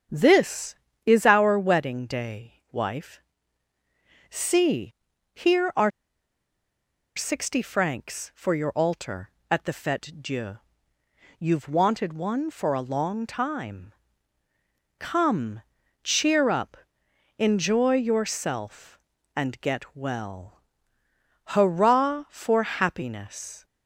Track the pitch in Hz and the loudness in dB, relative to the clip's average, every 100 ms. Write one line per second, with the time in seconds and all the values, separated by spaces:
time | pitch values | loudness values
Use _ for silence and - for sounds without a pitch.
0 | _ 151 233 370 - - - - _ _ | _ 4 6 6 4 -8 -12 -16 _ _
1 | - 220 214 208 208 202 185 170 147 123 | 4 6 8 6 6 2 4 2 2 -8
2 | 120 127 117 107 117 _ _ 120 104 123 | -6 -6 -6 -10 -14 _ _ -4 -4 -4
3 | - - _ _ _ _ _ _ _ _ | -12 -20 _ _ _ _ _ _ _ _
4 | _ _ _ - - 349 349 147 101 _ | _ _ _ -8 0 2 2 0 -6 _
5 | _ _ _ - 349 359 359 - 208 _ | _ _ _ -2 2 2 2 2 0 _
6 | _ _ _ _ _ _ _ _ _ _ | _ _ _ _ _ _ _ _ _ _
7 | _ - - 294 - 269 - - 175 117 | _ -12 -6 -6 -2 -4 -2 0 0 -2
8 | - - - _ - 160 151 - 165 170 | -10 -14 -14 _ -2 0 -2 0 0 -2
9 | - 95 92 _ _ 160 - - 156 135 | -8 -10 -12 _ _ -2 -2 -6 -4 -6
10 | - 165 135 127 110 110 _ _ _ _ | -8 -16 -8 -6 -6 -12 _ _ _ _
11 | _ _ - _ 165 160 139 156 190 220 | _ _ -20 _ -2 -2 0 2 2 0
12 | 185 156 185 247 311 - 165 131 127 139 | -6 -6 -4 -4 -6 -4 -2 -2 -2 -4
13 | 160 214 226 - 254 294 120 98 92 _ | -2 -4 -8 -6 -4 -6 -10 -12 -18 _
14 | _ _ _ _ _ _ _ _ _ _ | _ _ _ _ _ _ _ _ _ _
15 | - 339 320 190 113 107 _ _ _ _ | -6 0 0 0 -4 -8 _ _ _ _
16 | - - 302 311 262 151 104 - _ _ | -2 0 2 2 2 0 -4 -12 _ _
17 | _ _ _ - 214 208 170 226 254 262 | _ _ _ -2 2 2 2 2 4 2
18 | 233 220 214 - 170 123 104 - - _ | 2 0 0 -4 -4 -4 -8 -14 -20 _
19 | _ _ _ - 135 123 143 131 - 139 | _ _ _ -4 -4 -4 -4 -4 -8 -10
20 | 135 120 104 95 95 _ _ _ _ _ | -6 -6 -8 -12 -16 _ _ _ _ _
21 | _ _ _ _ - 208 196 170 214 254 | _ _ _ _ -2 2 2 4 4 6
22 | 277 294 294 - - 226 220 - 180 - | 2 -4 -10 -10 2 2 2 0 -2 -2
23 | 127 107 101 - - - _ _ | -8 -8 -12 -14 -16 -18 _ _